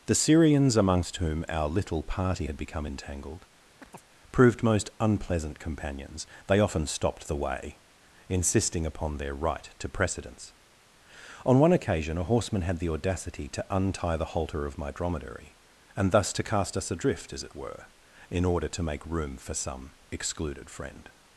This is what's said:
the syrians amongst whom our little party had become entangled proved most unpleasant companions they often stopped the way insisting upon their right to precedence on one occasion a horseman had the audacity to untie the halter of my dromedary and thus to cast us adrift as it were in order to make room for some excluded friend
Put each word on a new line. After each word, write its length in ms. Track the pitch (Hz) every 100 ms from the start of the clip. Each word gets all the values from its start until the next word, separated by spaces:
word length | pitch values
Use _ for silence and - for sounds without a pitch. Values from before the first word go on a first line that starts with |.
| -
the 80 |
syrians 600 | 110 - 160 160 143 139 110
amongst 400 | 95 90 87 -
whom 280 | 82 78 -
our 220 | 82 76
little 320 | 90 - 80
party 460 | - - 92 87 73
had 100 | 73
become 300 | 73 78
entangled 640 | 73 67 - 71 71 85 - _ _ _ - - _ _ -
proved 320 | - 123 113
most 260 | 117 104 - _
unpleasant 600 | 110 101 - 87 76 73
companions 680 | 82 73 76 69 69 76 - - -
they 120 | 98
often 280 | 101 92 73
stopped 420 | - 76 - -
the 80 | 73
way 440 | 69 65 - - _ _ _ - -
insisting 600 | 92 85 117 - 87 80
upon 320 | - 78 71
their 160 | 69
right 340 | 69 78 71 - -
to 100 | -
precedence 680 | - 95 - 71 - - _ _ _ _ _ _ - - -
on 140 | - 127
one 140 | 165
occasion 440 | 180 - 85 78 80
a 80 |
horseman 380 | 82 117 - 104
had 160 | 85 85
the 100 | 85
audacity 600 | 78 95 92 - - 71
to 180 | - -
untie 480 | 95 95 - 85 80
the 160 | 80
halter 320 | 87 76 80
of 140 | 71 69
my 120 | 71
dromedary 680 | - 87 80 62 - - _ _ _ _ -
and 160 | 98
thus 200 | 104 92
to 100 | -
cast 340 | - 104 98 98
us 140 | -
adrift 420 | 90 139 76 -
as 80 | 69
it 140 | - 71
were 320 | 67 - - _ _ - -
in 140 | 90
order 240 | 90 87 76
to 140 | -
make 220 | 82 73 80
room 300 | 82 73 67
for 160 | -
some 400 | 78 - 65 67 _ _
excluded 580 | - - - 78 69 -
friend 400 | - 69 - - _ _